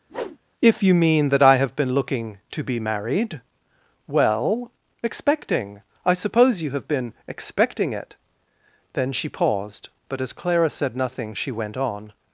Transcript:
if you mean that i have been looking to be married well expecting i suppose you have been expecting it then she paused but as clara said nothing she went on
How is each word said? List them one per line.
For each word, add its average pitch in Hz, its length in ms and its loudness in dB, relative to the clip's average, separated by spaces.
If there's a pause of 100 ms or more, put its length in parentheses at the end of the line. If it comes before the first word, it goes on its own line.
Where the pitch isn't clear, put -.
(600)
if 226 220 6
you 190 120 6
mean 160 340 4
that 135 140 4
i 135 140 8
have 127 180 0
been 127 180 0
looking 117 460 -2 (140)
to 156 100 -6
be 117 160 -2
married 113 640 -4 (640)
well 143 640 0 (320)
expecting 147 800 -2 (220)
i 180 80 4
suppose 220 480 2
you 147 100 -4
have 135 160 -6
been 127 260 -2 (140)
expecting - 640 -4
it - 240 -8 (760)
then 131 180 -2
she 135 180 -6
paused 104 600 -2 (180)
but 127 140 -6
as 127 120 -6
clara 170 380 0
said 127 240 -4
nothing 123 400 -4
she - 160 -6
went 107 260 -6
on 104 360 -6 (200)